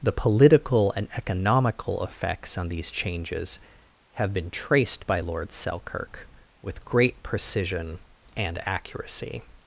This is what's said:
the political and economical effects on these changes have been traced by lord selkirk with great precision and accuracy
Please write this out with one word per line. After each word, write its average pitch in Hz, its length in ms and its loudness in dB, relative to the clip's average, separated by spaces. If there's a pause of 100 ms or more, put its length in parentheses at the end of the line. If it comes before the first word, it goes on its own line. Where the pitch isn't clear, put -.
the 110 80 4
political 113 840 6
and 101 120 -4 (100)
economical 101 840 0
effects - 540 -4
on 87 120 -4
these 82 200 -4
changes 85 720 -4 (540)
have 101 200 -2
been 90 160 -2
traced - 560 0
by 92 140 0
lord 85 340 -4
selkirk - 760 -2 (340)
with - 220 -8
great 123 380 2
precision 87 760 -2 (380)
and 85 300 -4
accuracy - 760 -4 (240)